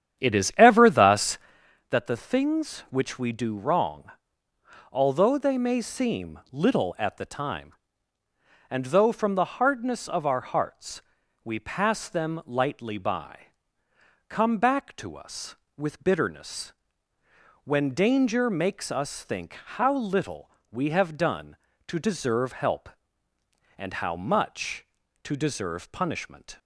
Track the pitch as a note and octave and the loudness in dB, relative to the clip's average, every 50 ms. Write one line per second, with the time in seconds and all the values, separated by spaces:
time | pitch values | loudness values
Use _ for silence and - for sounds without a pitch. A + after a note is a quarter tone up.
0 | _ _ _ _ C3 B2+ G#2 G2+ F#2+ - - - A3 A#3+ G#3 A3+ A#3 A3+ D3+ A#2+ | _ _ _ _ 0 2 2 2 0 0 6 10 10 10 10 10 6 8 8 8
1 | G2+ G2 G#2 G#2 - - - - _ - _ _ _ _ _ _ _ _ - A#2+ | 8 8 8 6 2 -4 -6 -8 _ -20 _ _ _ _ _ _ _ _ -2 -2
2 | - - A#2+ - - - - C4 C#4 D4 D#4 D#4+ D4+ - - - - _ - C3 | 0 -2 -6 -6 -2 -2 0 0 2 0 0 -2 -4 -6 -10 -16 -16 _ -4 -2
3 | C3 - - - B2+ A#2+ A#2 A2 B2 A2+ G#2+ G2+ F#2+ C3+ E3+ F3 G#2+ D#2 D2 D2 | -2 -2 -6 -4 -4 -4 -4 -2 -4 -4 -4 -4 -2 0 0 0 0 -4 -6 -12
4 | C#2 - - _ _ _ _ _ _ _ _ _ _ _ - - - - - C3+ | -20 -20 -20 _ _ _ _ _ _ _ _ _ _ _ -20 -20 -20 -8 -2 2
5 | C3+ C#3 C3+ D3 G3 A#3 C#4 C#4+ C4+ C#4 C4+ B3+ B3 B3 B3 B3 G#3+ - - - | 2 2 4 4 4 4 4 2 0 0 0 0 -2 -2 -2 -2 -4 -6 -6 -4
6 | C4 A#3+ F3 F#2+ F2+ D#2+ D#2 - _ _ - C#3 E3 B3+ - D#3 G2+ F2+ - - | -2 -2 -2 -4 -6 -10 -14 -18 _ _ -4 2 2 2 4 2 0 0 -2 -4
7 | G#2+ F#2+ - - G2 - - - C#3+ C#3+ G2+ D2+ C#2+ D2 - _ _ _ _ _ | -4 -4 -4 -6 -12 -10 -8 -8 -6 -6 -6 -8 -10 -14 -20 _ _ _ _ _
8 | _ _ _ _ _ _ _ _ _ _ _ _ _ _ B2+ C3 C3 B2+ D3 F#3+ | _ _ _ _ _ _ _ _ _ _ _ _ _ _ -6 -6 -4 2 4 4
9 | G#3+ A#3 A3 - A3+ G3+ G3 F#3 E3+ - - - B3 C4+ C#4 A#3 A3+ B3+ A#3+ - | 4 4 2 0 -2 0 0 0 -2 -2 0 0 0 0 2 0 -4 -6 -6 -6
10 | - - - F3 D3 D3 B2+ B2+ - - - C3 G2+ - _ _ - - - - | -8 -4 -4 -2 0 0 -2 -2 -4 -2 0 0 0 0 _ _ -16 -16 -16 -16
11 | _ _ _ _ _ _ _ _ _ A2+ A2 A2 _ - - - G3 A3 G#3+ - | _ _ _ _ _ _ _ _ _ -8 -8 -6 _ -8 -4 0 0 0 0 -2
12 | - - - E3+ D#3+ D#3+ D#3+ E3 - - A#2+ B2 B2+ D3 - - A#2+ A2+ G#2+ G#2 | -8 -6 -4 -4 -4 -4 -6 -8 -10 -6 -2 0 0 0 -2 -8 -10 -8 -8 -4
13 | F#2 G#2+ F#2+ E2 C#2+ - - - - _ _ _ _ _ _ _ _ _ _ _ | -4 -4 -4 -4 -6 -12 -20 -20 -20 _ _ _ _ _ _ _ _ _ _ _
14 | _ _ _ _ _ _ - G3+ A3 A3+ A#3 G3 G3+ B3 C4+ C#4 - - - - | _ _ _ _ _ _ -2 0 0 0 2 2 2 2 2 0 -6 -8 -18 -12
15 | - F2+ D2+ C#2+ - - - - - - - _ _ _ _ - C#3+ D3+ - _ | -12 -12 -12 -12 -16 -14 -14 -14 -14 -14 -16 _ _ _ _ -8 -8 -8 -8 _
16 | - F#3 F#3+ D#3+ B2+ F#2 D#2 D2 - - - - - - _ _ _ _ _ _ | 0 0 2 2 0 -2 -2 -10 -16 -14 -12 -12 -12 -14 _ _ _ _ _ _
17 | _ _ _ _ _ _ _ _ _ _ _ _ _ C3 C#3+ C#3+ C#3+ C#3 B2+ C#3+ | _ _ _ _ _ _ _ _ _ _ _ _ _ -2 0 0 0 0 2 2
18 | F#3+ A#3 C4 C#4 C4+ A3 G#3 B3 B3 A#3+ G3 D3+ E3 G3 G3 - - - B2+ B2+ | 2 4 4 4 2 2 2 0 0 0 0 0 -2 -2 -2 -6 -8 -6 -4 -4
19 | C#3+ - - - - - A2+ F#2 E2+ D#2+ - - - - - - A3+ C4 C#4+ C#4 | -4 -4 -8 -14 -8 -6 -6 -6 -6 -10 -16 -20 -18 -14 -4 0 0 2 2 0
20 | A#3 G3 F3+ G3 D3+ F#2+ D#2+ D2 - _ _ _ _ _ - A#2+ C3+ D3+ D3+ F#3 | -2 0 0 -2 -2 -2 -10 -14 -14 _ _ _ _ _ -6 -4 -4 0 2 0
21 | G3 E3 D3+ C#3 E3+ D3+ G#2 D#2 D2+ D2+ D2+ _ _ _ _ _ _ - - E3 | 0 0 0 -2 0 0 0 -4 -8 -16 -20 _ _ _ _ _ _ -8 -8 -4
22 | - A3 F#3 - - B2 A2+ A#2 B2+ B2 - - - A#2+ E2 - _ - _ _ | -2 -2 -4 -2 -2 0 0 0 0 -2 -4 -2 -2 -2 -2 -2 _ -20 _ _
23 | _ _ _ _ _ _ _ _ _ _ _ _ _ _ _ - G2 F#2 - - | _ _ _ _ _ _ _ _ _ _ _ _ _ _ _ -12 -10 -8 -6 -4
24 | G2+ F2+ E2+ F2+ F#2 A2+ G3 G#3+ - - _ - - - - - _ _ _ _ | -4 -4 -4 -6 -4 -2 0 0 0 -4 _ -12 -10 -10 -10 -12 _ _ _ _
25 | _ _ _ _ _ - D3 C3 D3+ D3+ - - G2+ F2 E2 F2+ - _ - - | _ _ _ _ _ -8 -6 -4 -4 -6 -4 -4 -6 -6 -6 -8 -10 _ -6 -4
26 | F#3 E3+ A#2+ - - - C#2+ C#2 _ - - _ _ | -4 -4 -4 -6 -10 -14 -18 -20 _ -20 -20 _ _